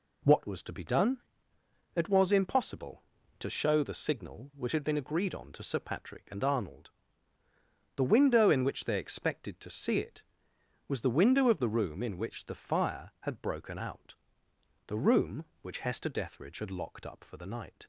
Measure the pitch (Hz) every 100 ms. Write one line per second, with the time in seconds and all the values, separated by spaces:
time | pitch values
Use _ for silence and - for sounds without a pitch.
0 | _ _ 139 147 - 92 - 87 85 127
1 | 214 262 _ _ _ _ _ _ _ -
2 | 165 190 185 196 190 262 - - 71 -
3 | _ _ _ _ 101 - 151 151 127 -
4 | - 127 85 73 139 143 123 156 147 147
5 | 131 160 196 76 65 - - 139 - -
6 | - - _ 98 135 139 92 67 - _
7 | _ _ _ _ _ _ _ _ _ -
8 | 131 226 285 233 214 135 127 - - 101
9 | - - 160 - 107 90 - - - 202
10 | - - _ _ _ _ _ _ - 135
11 | 127 123 214 262 262 196 120 113 92 78
12 | 117 90 113 - - - - 165 151 73
13 | 78 _ - 123 101 80 - 90 110 -
14 | - - _ _ _ _ _ _ - 107
15 | 160 247 80 113 160 _ 92 - 127 -
16 | - 113 87 - 69 - 101 92 82 -
17 | - - - 90 90 117 87 _